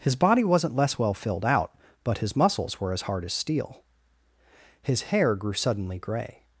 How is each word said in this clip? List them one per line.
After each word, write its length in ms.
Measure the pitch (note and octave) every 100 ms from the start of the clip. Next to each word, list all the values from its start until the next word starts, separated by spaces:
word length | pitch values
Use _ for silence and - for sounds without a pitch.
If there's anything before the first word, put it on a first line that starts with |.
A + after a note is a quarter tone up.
His 160 | C#3 B2+
body 260 | F#3 B3
wasn't 320 | G#3+ F3 D3+
less 240 | B2+ C#3 -
well 140 | A2
filled 320 | G2+ A2+ F2
out 260 | A2 C3 E2 _ - _
but 160 | - G#2+
his 160 | G#2
muscles 440 | C3+ F#3+ - E2 -
were 140 | F#2+
as 100 | F#2
hard 200 | - F#2+
as 100 | E2+
steel. 500 | - - D3+ - - _ _ _ _ _ _ _ - - _
His 220 | - B2
hair 320 | - G#3 C#3+
grew 180 | G#2 G#2
suddenly 460 | G2 C3 G#2 F#2 F#2
gray. 440 | - A2 - - _ _